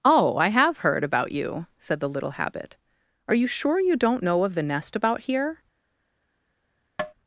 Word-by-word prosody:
"Oh, 290 +1 +6
I 160 - +5
have 280 +9 +4
heard - - +1
about 145 - 0
you," 150 +3 -5
said 155 -3 -4
the 140 - -3
little 140 -1 -5
habit. - - -7 0.5
"Are 220 - +3
you 240 +2 +3
sure 290 +7 0
you 365 -3 +3
don't 245 -1 +1
know 175 +1 +2
of 195 -2 -2
the 165 - -1
nest 145 +4 -4
about 225 +1 0
here?" 280 +4 -3
225 Hz, 175 wpm, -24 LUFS, -, 0.5 s, Oh